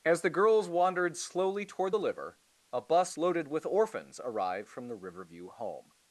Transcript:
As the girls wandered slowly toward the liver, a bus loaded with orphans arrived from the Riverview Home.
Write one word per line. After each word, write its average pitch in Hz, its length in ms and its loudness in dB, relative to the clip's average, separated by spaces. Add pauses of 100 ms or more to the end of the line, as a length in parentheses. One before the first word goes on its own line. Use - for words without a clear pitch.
As 165 200 4
the 180 80 2
girls 208 360 4
wandered 175 480 2
slowly 190 480 -2
toward 190 300 -2
the 202 80 2
liver, 90 400 -4 (340)
a 123 80 -2
bus 175 380 2
loaded 165 320 0
with 156 160 -2
orphans 156 580 0
arrived 101 460 -4
from 123 200 -12
the 120 60 -8
Riverview 90 540 -14
Home. 92 440 -12 (180)